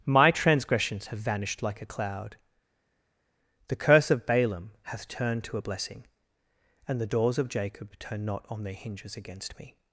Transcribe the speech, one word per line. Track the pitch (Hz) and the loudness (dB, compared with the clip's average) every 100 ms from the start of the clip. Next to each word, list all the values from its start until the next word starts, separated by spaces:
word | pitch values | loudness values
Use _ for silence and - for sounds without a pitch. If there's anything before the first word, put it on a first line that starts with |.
My | - 135 151 | 4 8 8
transgressions | 165 170 147 - 117 - 104 - | 6 4 4 2 0 0 -6 -8
have | 107 | -6
vanished | 113 104 101 - | -4 -4 -4 -4
like | 110 101 | -6 -6
a | |
cloud. | 110 - 101 98 101 - _ _ _ _ _ _ _ _ _ _ _ _ - | -10 -6 -6 -6 -10 -14 _ _ _ _ _ _ _ _ _ _ _ _ -8
The | 131 | -4
curse | - 151 - | 6 6 6
of | 131 - | 0 4
Balaam | 123 120 90 107 - | 2 2 -2 -10 -16
hath | - 110 - | -12 -12 -10
turned | - 120 117 | -4 -2 -2
to | - 110 | -4 -6
a | |
blessing; | 101 95 - 113 - _ _ _ _ _ _ _ - | -6 -6 -8 -12 -18 _ _ _ _ _ _ _ -4
And | 127 | -2
the | 110 | 0
doors | 117 117 123 | 2 2 2
of | 127 | -2
Jacob | 117 101 - 104 - | -2 -4 -6 -16 -14
turn | - 107 107 | -10 -6 -4
not | 101 - | -4 -6
on | 107 | -8
their | 101 | -8
hinges | 95 117 98 104 - | -8 -10 -10 -12 -14
against | 98 92 - - | -12 -12 -12 -14
me. | - _ _ | -18 _ _